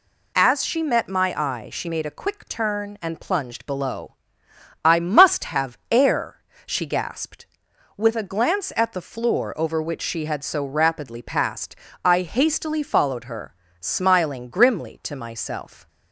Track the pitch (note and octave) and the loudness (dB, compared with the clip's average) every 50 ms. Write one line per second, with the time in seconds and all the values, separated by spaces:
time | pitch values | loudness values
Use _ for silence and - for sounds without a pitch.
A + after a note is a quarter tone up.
0 | _ _ _ _ _ _ _ F3+ F#3 A3 C#4 C#4+ - - - E4 D#4+ D4 A#3+ A#3 | _ _ _ _ _ _ _ 4 4 4 4 0 -4 -4 -4 -2 0 2 2 0
1 | - - F#3+ F#3 F#3 F#3 - - D3+ C#3 B2+ A#2 G#2+ - - - - E3+ E3 D#3+ | 0 0 0 0 0 0 0 -2 -2 -2 -2 -6 -8 -10 -10 -8 -6 -4 -4 -2
2 | D3+ D3+ - - - G4+ - _ - _ - - A3+ G#3+ G#3 G#3 G#3 G3+ G#3 - | -4 -4 -8 -4 -4 -4 -4 _ -16 _ -6 -4 -4 -2 -2 -4 -6 -8 -10 -8
3 | - E3 E3 - - - G3 D#3 C3 B2 A#2 - - - C#3 C#3 C#3 C3 A2 F#2+ | -6 -6 -6 -8 -4 -2 -2 -2 -2 -4 -12 -12 -6 -6 -4 -2 -2 -2 -4 -6
4 | E2 - _ _ _ _ _ _ _ _ _ - - - - _ - D#3+ E3 F3 | -8 -12 _ _ _ _ _ _ _ _ _ -20 -20 -20 -20 _ 4 4 4 4
5 | E3+ F3 G3+ D4+ F#4+ F4+ - - - - E3 C#3+ C3+ B2 A#2+ _ _ _ - A#3+ | 2 4 8 8 8 8 6 -2 -8 -2 -2 -2 -2 -2 -8 _ _ _ 4 6
6 | C#4+ A#3+ E3 A#2+ F2 D#2+ - _ _ _ _ - _ - - - E3 C#3+ D3+ C3 | 6 6 4 2 -2 -6 -14 _ _ _ _ -20 _ -8 -6 -6 -4 -2 -2 -2
7 | - - - - - - - _ - _ _ _ _ _ _ _ _ _ _ - | -2 -4 -8 -12 -14 -14 -14 _ -20 _ _ _ _ _ _ _ _ _ _ 2
8 | G#3+ A3 A3 A#3 G#3 F3 F#3+ G3+ A#3 D4 F#4+ G#4 - - - G#3+ A3+ A3+ - F3+ | 2 2 2 2 -6 -4 -2 0 0 0 0 -2 -4 -4 -2 -2 -2 0 -2 -10
9 | - - - A#3 A#3 A#3+ G3 C3+ A2+ G#2 - - E3 D3+ D#3+ D#3+ D#3 D#3+ E3 - | -10 -8 -10 -4 -2 0 0 0 -2 -4 -2 -2 -2 -2 0 -2 -2 -2 -6 -6
10 | - - - E3+ D3+ D#3 D#3 C#3+ - - - D3+ C#3+ C3+ C3+ D3+ D#3+ E3 D#3+ - | -6 -6 -4 -4 -4 -4 -4 -4 -4 -4 -4 -4 -4 -2 2 4 4 4 2 0
11 | D3 A2+ A#2 A#2+ - - - D#3 C3 A2+ A2 - - - - - - - - _ | -10 -10 -10 -14 -12 -4 -2 -2 -2 -2 -4 -8 -12 -12 -14 -20 -20 -20 -20 _
12 | - F3+ F3 F#3 F3+ E3 - A#3 D4 D#4+ D4 - - D#4 D4+ D#4 C#4+ - - F#3 | 2 2 2 2 2 -2 0 2 2 2 0 -2 -4 -4 -4 -4 -4 2 2 2
13 | D3+ C#3 C3 A#2+ A2+ A#2+ B2 G#2+ D#2 - _ _ _ _ _ _ - - - - | 2 2 -2 -6 -8 -8 -10 -10 -10 -12 _ _ _ _ _ _ -8 -6 -4 0
14 | F#3 F#3+ F#3 F3+ E3 D3 C#3 B2 B2 B2 - F3+ A3+ C4 A#3 D#3+ B2+ A2 - - | 2 4 4 4 4 0 -2 -8 -10 -8 4 4 4 4 4 0 -6 -8 -12 -14
15 | - - D3 C3 A#2+ A#2 A#2 - - - B2 F#2+ - - - - - _ _ _ | -10 -10 -8 -8 -8 -8 -8 -10 -6 -6 -6 -6 -8 -12 -20 -20 -20 _ _ _
16 | _ _ | _ _